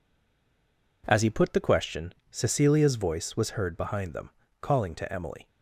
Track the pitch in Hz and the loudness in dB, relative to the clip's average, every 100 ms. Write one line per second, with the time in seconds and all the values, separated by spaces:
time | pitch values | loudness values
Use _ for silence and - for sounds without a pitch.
0 | _ _ _ _ _ _ _ _ _ _ | _ _ _ _ _ _ _ _ _ _
1 | - 107 110 - 175 190 - 90 - 78 | 0 2 2 2 0 2 2 2 2 -8
2 | 85 _ _ - 123 - 147 151 147 120 | -10 _ _ -4 -2 4 4 6 4 2
3 | 92 80 - - 110 - 92 85 87 104 | -2 -2 -4 -4 -4 -2 -4 -4 -6 -4
4 | 92 60 50 _ _ _ - 139 95 78 | -6 -8 -12 _ _ _ 0 0 0 -6
5 | - 95 82 - - _ | -8 -6 -8 -10 -18 _